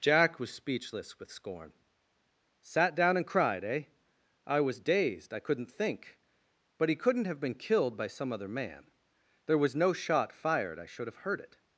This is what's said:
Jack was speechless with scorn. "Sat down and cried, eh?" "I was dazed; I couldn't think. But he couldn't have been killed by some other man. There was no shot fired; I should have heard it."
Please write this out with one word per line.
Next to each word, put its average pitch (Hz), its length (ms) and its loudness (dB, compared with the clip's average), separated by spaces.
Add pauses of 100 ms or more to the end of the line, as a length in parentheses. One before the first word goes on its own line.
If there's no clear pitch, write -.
Jack 160 380 4
was 120 120 -6
speechless - 680 -8
with - 120 -16
scorn. 85 420 -12 (840)
"Sat 165 360 0
down 175 200 4
and 180 100 0
cried, 113 380 2
eh?" 131 200 -4 (640)
"I 143 140 2
was 135 200 2
dazed; 135 540 0
I 110 60 -6
couldn't 123 320 -2
think. - 500 -6 (580)
But 160 120 0
he 160 60 2
couldn't 240 300 2
have 165 160 -4
been 127 140 -2
killed 143 420 0
by 107 100 -4
some 127 260 -6
other 101 140 -6
man. 98 440 -8 (540)
There 156 120 2
was 143 180 2
no 170 180 2
shot 143 400 0
fired; 104 460 -2
I 85 80 -12
should 120 200 -8
have - 200 -12
heard 196 140 -4
it." - 180 -20 (180)